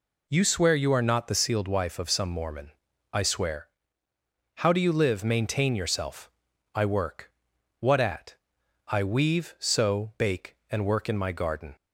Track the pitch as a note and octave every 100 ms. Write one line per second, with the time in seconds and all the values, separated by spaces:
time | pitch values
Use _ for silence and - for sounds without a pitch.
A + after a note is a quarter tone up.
0 | _ _ _ D3+ G3+ - E3+ D3+ C#3 C3
1 | A#2 A#2 - G#2 - A2 F#2+ G2 F2+ -
2 | F2 - F#2 F2 D#2+ D2 C#2+ _ _ _
3 | _ G#2+ G2 - F2 D2+ - _ _ _
4 | _ _ _ _ _ - E3 F3+ F3+ D#3
5 | D3 G#2 A2 A#2 A2 - C#3 A2+ E2+ -
6 | D2 - - _ _ _ _ G#2+ G#2 G2+
7 | E2+ - - _ _ _ _ _ A#2+ C#3
8 | A2+ - - _ _ _ _ _ - G#2
9 | G2 A#2 D#3 E3+ D#3+ - - - G#2+ G2+
10 | A2 _ G#2+ F#2 - _ _ A2 G2+ G#2+
11 | - G#2+ F#2+ F2 E2+ D#2 D2+ C#2+ _